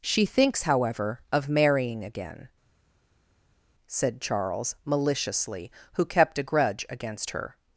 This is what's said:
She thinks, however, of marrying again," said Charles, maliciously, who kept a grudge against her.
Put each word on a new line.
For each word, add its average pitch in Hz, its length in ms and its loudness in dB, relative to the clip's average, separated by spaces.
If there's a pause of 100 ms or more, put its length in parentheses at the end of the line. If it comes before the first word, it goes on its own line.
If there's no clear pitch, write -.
She - 220 2
thinks, - 380 2
however, 120 580 0 (100)
of 143 160 0
marrying 139 560 2
again," 92 460 -12 (1400)
said 127 360 -4
Charles, 101 640 -2
maliciously, 135 880 -2 (220)
who 175 120 0
kept - 320 4
a 139 60 -4
grudge 127 460 0
against 113 420 -8
her. - 260 -8 (180)